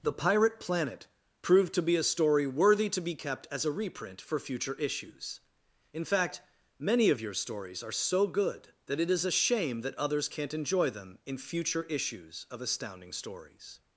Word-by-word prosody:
"The - - 0
Pirate 215 +9 +3
Planet" 170 -8 -3 0.4
proved 185 0 +6
to 180 - +2
be 170 +1 +3
a 165 - +1
story 150 -3 +4
worthy 205 +10 +5
to 185 -1 -1
be 170 0 -3
kept 140 -4 -6
as 140 +2 -2
a 155 - +2
reprint 145 - -7
for 155 - -3
future 130 0 -4
issues. 145 -3 -5 0.5
In 165 +1 -5
fact, 185 -2 +1 0.4
many 230 +1 +4
of 115 - 0
your 110 -2 -6
stories 95 -1 -5
are - - -8
so 190 +2 +3
good 200 +1 -2 0.2
that 140 +4 -2
it 170 +2 +1
is 180 -1 +2
a 185 - 0
shame 165 - +2
that 135 +3 -5
others 145 0 0
can't 150 -1 -6
enjoy 155 +4 +1
them 95 -3 -13
in 135 -1 -6
future 165 +4 -2
issues 90 - -5
of 125 0 -10
Astounding 95 -7 -4
Stories. - - -10
155 Hz, 185 wpm, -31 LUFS, 130-180 Hz, 0.5 s, proved